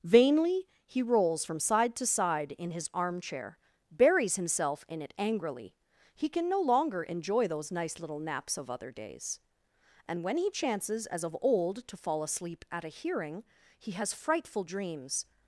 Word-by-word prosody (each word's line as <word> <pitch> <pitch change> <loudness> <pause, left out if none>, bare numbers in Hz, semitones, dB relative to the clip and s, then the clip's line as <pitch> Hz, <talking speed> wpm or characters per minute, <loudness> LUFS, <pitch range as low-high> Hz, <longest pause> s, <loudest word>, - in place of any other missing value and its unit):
Vainly 305 - +7 0.2
he 255 -1 -1
rolls 195 -10 +4
from 160 -1 -5
side 230 +7 +4
to 250 - -2
side 160 -9 +2
in 175 +3 -7
his 170 -2 -4
armchair, 180 0 -4 0.3
buries 310 - +6
himself 150 -5 0
in 160 -1 -7
it 140 - -11
angrily: 215 +1 -3 0.4
he 305 - -2
can 340 +3 -1
no 390 +1 +2
longer 260 - +3
enjoy 195 +7 0
those 155 +1 -5
nice 170 -1 -3
little 155 -3 -8
naps 155 0 -3
of 135 -4 -9
other 125 - -8
days; - - -7 0.7
and 170 +1 -4
when 245 - -1
he 395 +4 +1
chances, 220 - -1
as 175 -1 -4
of 165 0 -4
old, 230 -1 +2
to 195 - -11
fall 155 -3 -2
asleep 170 +2 -4
at 170 -1 -6
a - - -7
hearing, 175 - -5 0.3
he 220 - -9
has 205 0 -2
frightful 315 -9 -1
dreams 165 -7 -4
180 Hz, 170 wpm, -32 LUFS, 165-245 Hz, 0.7 s, Vainly